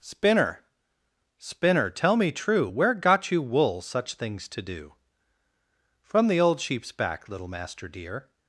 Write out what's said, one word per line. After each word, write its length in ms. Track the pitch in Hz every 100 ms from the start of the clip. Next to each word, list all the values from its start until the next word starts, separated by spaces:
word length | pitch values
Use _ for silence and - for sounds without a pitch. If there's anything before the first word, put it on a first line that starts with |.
"Spinner, 600 | - - 208 214 98 - _ _ _ _ _ _ _ _
spinner, 540 | - - 175 170 98
tell 260 | - 170 226
me 140 | 180
true, 360 | - - 214 104
Where 280 | 101 208
got 360 | 220 180 190 -
you 120 | 170
wool 400 | 127 127 135 90
such 320 | - 127 -
things 340 | - 113 101 -
to 140 | -
do?" 320 | 95 85 73 _ _ _ _ _ _ _ _ _ _ _
"From 260 | _ 208 226
the 120 | 170
old 220 | 175 160
sheep's 320 | - 127 -
back, 340 | - 98 80 -
little 220 | 95 90
Master 400 | 90 87 - 90
dear! 400 | 82 85 113 _ _